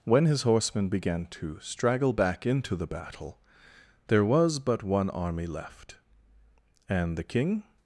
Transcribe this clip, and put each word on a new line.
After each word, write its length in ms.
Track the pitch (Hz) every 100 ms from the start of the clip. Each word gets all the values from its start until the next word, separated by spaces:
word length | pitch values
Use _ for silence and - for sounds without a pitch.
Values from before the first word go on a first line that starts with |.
When 220 | - 123
his 160 | 165 139
horsemen 480 | 123 113 - 107 98
began 380 | 98 90 85 87
to 320 | - 82 76
straggle 540 | - - 120 127 135
back 320 | 110 92 85
into 300 | 120 135 -
the 120 | 87 82
battle 520 | 80 85 - 73 - _ _ - - - _ -
there 140 | 107
was 340 | 104 147 170 151
but 240 | 135 117
one 260 | 98 98 95
army 340 | - 87 85
left. 500 | 85 76 - - - - _ _ _ - _ _ _ _ -
And 280 | 95 85 82
the 60 |
King? 400 | - 117 156 214 - _